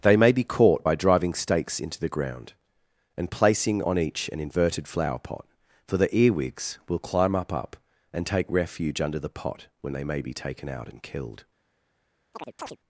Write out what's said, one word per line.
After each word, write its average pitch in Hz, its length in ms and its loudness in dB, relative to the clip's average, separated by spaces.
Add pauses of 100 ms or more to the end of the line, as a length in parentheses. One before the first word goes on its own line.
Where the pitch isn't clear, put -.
They 104 160 8
may 113 140 8
be 123 120 0
caught 107 400 4
by 78 140 2
driving 90 400 2
stakes - 460 -2
into 80 180 -10
the 80 100 -4
ground, 64 440 -6 (640)
and 87 140 -4
placing 107 520 2
on 90 160 0
each 80 320 -2
an 78 100 -8
inverted 80 480 0
flower 71 320 -4
pot, - 260 -14 (420)
for 95 100 -2
the 90 180 2
earwigs 98 640 2 (100)
will 85 120 -2
climb 95 360 0
up 90 160 -4
up - 260 -6 (360)
and 87 140 -6
take 95 220 0
refuge 82 520 -2
under 76 180 -2
the 73 100 -8
pot, - 380 -8 (140)
when 69 120 -8
they 69 100 -6
may 73 180 -4
be 64 120 -10
taken 69 360 -10
out 64 180 -10
and 60 140 -18
killed. 58 440 -12 (1400)